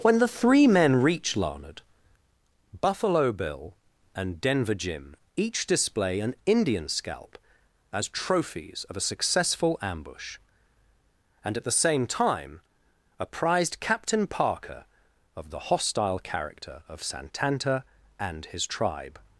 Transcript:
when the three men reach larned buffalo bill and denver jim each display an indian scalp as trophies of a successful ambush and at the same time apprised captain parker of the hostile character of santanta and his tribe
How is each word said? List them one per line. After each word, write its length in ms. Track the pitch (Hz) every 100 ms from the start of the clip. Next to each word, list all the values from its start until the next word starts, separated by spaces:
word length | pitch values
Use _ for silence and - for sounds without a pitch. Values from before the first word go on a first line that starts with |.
when 160 | 226 226
the 100 | 240
three 400 | - 240 277 285
men 360 | 185 151 131
reach 340 | 139 170 - 107
larned 460 | 82 71 73 - _ _ _ _ _ _ _ _ _ -
buffalo 540 | 185 196 214 170 131
bill 400 | 98 85 69 82 - _ _ _ -
and 240 | 95 82
denver 340 | 131 135 110
jim 400 | 98 92 78 69 - _ -
each 300 | 226 - -
display 560 | 175 - - 95 95
an 140 | 110 - -
indian 420 | 233 180 101 76
scalp 500 | - - 67 - - _ _ _ _ _
as 160 | 98 -
trophies 760 | - - 185 - 85 76 - -
of 80 | 95
a 60 |
successful 760 | - 107 - 185 175 - 165 165
ambush 560 | 98 82 71 - - - _ _ _ _ _ _ _ _ _ _
and 140 | 104 110
at 80 | 117
the 60 |
same 340 | - 165 151 120
time 560 | - 240 98 69 76 _ _ _ _ _ _
apprised 640 | 92 - 165 180 170 -
captain 440 | - 226 - 220 202
parker 600 | - 135 87 - 64 - _ _ _ _ -
of 140 | 76
the 100 | 78
hostile 640 | - 175 - - 101 92
character 640 | - 82 76 - - 69 -
of 140 | 80
santanta 800 | - 67 69 - 143 139 139 131 - _ _ -
and 260 | 98 80 -
his 220 | 87 -
tribe 520 | - 104 73 67 - -